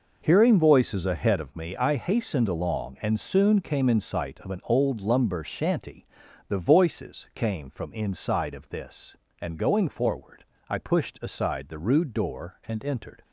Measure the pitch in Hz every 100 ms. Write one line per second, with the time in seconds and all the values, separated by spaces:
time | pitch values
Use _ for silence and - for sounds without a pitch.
0 | _ _ - 185 240 202 156 139 127 98
1 | 90 80 117 92 71 - 82 90 131 139
2 | - 233 - 135 107 82 87 73 62 -
3 | 110 107 - 190 202 214 - 139 131 113
4 | - 92 69 - - 92 - 123 139 117
5 | 98 127 120 87 78 - 165 170 - -
6 | _ _ - - _ 98 90 170 180 -
7 | 113 - - - 113 92 69 - 80 113
8 | 104 92 - 95 78 71 - 85 67 -
9 | - - _ _ 90 80 107 208 175 -
10 | 117 69 - - _ _ _ 104 - 175
11 | - - 117 - 92 69 69 78 90 143
12 | 160 110 87 64 98 _ - 110 139 135
13 | - - _